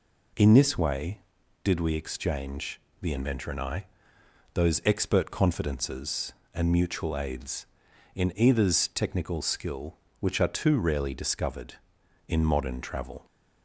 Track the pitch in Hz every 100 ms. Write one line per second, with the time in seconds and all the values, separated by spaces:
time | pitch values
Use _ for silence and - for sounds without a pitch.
0 | _ _ _ - 104 113 143 - 78 69
1 | 80 107 _ _ _ _ 98 85 82 78
2 | - - 90 71 69 69 - - _ _
3 | 90 69 69 67 - 69 67 82 - _
4 | _ _ _ _ _ - 85 80 104 104
5 | - 101 82 - 92 - 73 65 - 67
6 | 71 - - _ _ 85 85 85 90 -
7 | 82 71 69 64 60 - - _ _ _
8 | _ - 92 92 120 117 98 85 - -
9 | 104 95 - 82 - - 87 69 76 -
10 | _ _ 98 - 90 - 156 143 82 73
11 | 69 65 - - 71 65 62 - _ _
12 | _ _ - 82 80 73 67 64 - 65
13 | 65 62 _ _ _ _